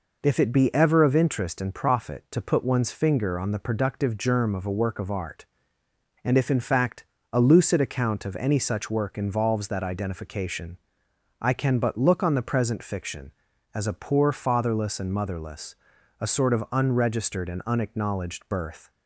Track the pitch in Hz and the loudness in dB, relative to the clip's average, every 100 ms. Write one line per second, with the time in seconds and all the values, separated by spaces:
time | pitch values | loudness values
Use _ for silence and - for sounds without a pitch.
0 | _ _ 147 139 120 135 131 143 156 160 | _ _ 0 2 4 4 4 4 4 6
1 | 147 147 165 - 87 - 95 - 135 120 | 6 4 2 0 -4 -4 -6 -2 0 0
2 | - 69 _ - - 147 127 127 120 - | -2 -12 _ -8 0 0 2 0 0 0
3 | 156 143 101 87 95 104 - 113 131 - | 2 2 0 -2 -2 -4 -4 -2 -2 0
4 | 135 107 123 123 113 98 98 101 117 - | -2 0 0 2 2 0 -2 0 -2 -2
5 | 95 98 82 - - _ _ _ _ _ | -4 -4 -6 -12 -20 _ _ _ _ _
6 | _ _ - 131 123 131 - 131 123 - | _ _ 2 2 4 0 2 0 0 -6
7 | _ _ _ 123 123 170 - 165 135 - | _ _ _ 2 8 6 6 0 0 0
8 | 117 104 101 92 131 143 - 107 - 110 | -2 -2 -4 -4 0 0 0 -4 -2 -2
9 | 101 - 101 104 113 110 101 95 92 92 | -2 -4 -2 0 0 0 -2 -4 -4 -4
10 | 95 92 92 104 92 - 85 87 _ _ | -6 -6 -8 -6 -6 -6 -10 -14 _ _
11 | _ _ _ _ 120 127 143 127 117 - | _ _ _ _ -2 0 2 2 0 2
12 | 143 175 180 139 - 135 117 110 - 98 | 2 2 2 0 0 0 0 -4 -6 -8
13 | - 76 67 _ _ _ _ 110 104 92 | -8 -12 -14 _ _ _ _ -6 -6 -6
14 | - 143 147 - 131 120 117 110 107 - | -2 2 2 0 0 0 0 0 -2 -4
15 | 95 101 98 85 78 76 - - _ _ | -4 -2 -2 -6 -8 -12 -16 -20 _ _
16 | _ _ 117 - 131 117 113 127 131 123 | _ _ -6 0 2 0 0 0 2 2
17 | 120 110 - 95 87 90 113 120 107 107 | 0 -2 -4 -6 -4 -6 -2 -2 -2 -2
18 | 104 98 87 - _ 95 80 - - _ | -2 -2 -4 -8 _ -4 -4 -10 -20 _